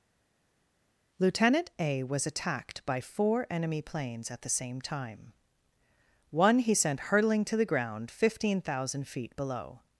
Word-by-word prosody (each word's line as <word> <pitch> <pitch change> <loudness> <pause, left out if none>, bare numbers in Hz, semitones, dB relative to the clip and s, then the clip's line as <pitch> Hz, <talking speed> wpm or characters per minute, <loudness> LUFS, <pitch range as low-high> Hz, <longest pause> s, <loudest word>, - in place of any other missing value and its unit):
Lieutenant 230 - +4
A 145 -6 -1
was 140 +2 -1
attacked 155 - -4
by 130 -2 -1
four 215 - 0
enemy 165 -3 -3
planes 120 -7 -7
at 120 - -11
the 130 - -11
same 130 +2 -1
time. 130 -8 -8 1.0
One 200 +10 +6
he 230 -4 +4
sent 155 -4 +2
hurtling 210 0 +4
to 220 - -1
the 225 - +4
ground 115 - -2
fifteen 215 -4 +1
thousand 135 -3 -4
feet 130 -4 -9
below. 135 -4 -7
150 Hz, 140 wpm, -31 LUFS, 130-210 Hz, 1.0 s, One